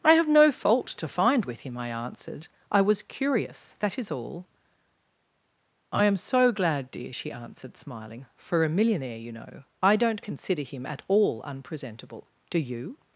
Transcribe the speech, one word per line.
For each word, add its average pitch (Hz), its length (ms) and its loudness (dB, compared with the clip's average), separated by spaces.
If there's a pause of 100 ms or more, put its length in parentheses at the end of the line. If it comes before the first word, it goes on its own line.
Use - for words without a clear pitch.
"I 311 100 8
have 320 140 4
no 302 240 8
fault - 360 0
to - 200 -8
find 180 380 2
with 120 160 -8
him," 123 160 -8
I 120 120 -6
answered. 120 580 -8 (240)
"I 202 100 6
was 208 200 2
curious, - 800 -4
that 202 200 -2
is 233 120 -6
all." 135 360 -6 (1400)
"I 202 140 4
am 202 120 4
so 254 340 2
glad, 156 380 0
dear," 127 240 -8
she - 200 -8
answered, 120 440 -12
smiling. 117 500 -12 (100)
"For 165 280 0
a 156 60 2
millionaire 156 480 0
you 117 140 -10
know, 120 320 -14 (180)
I 208 140 6
don't 220 280 0
consider 156 420 -4
him 135 220 -8
at 139 220 -8
all 190 360 4
unpresentable, 131 840 -10 (240)
do 175 80 0
you?" 127 400 -6 (160)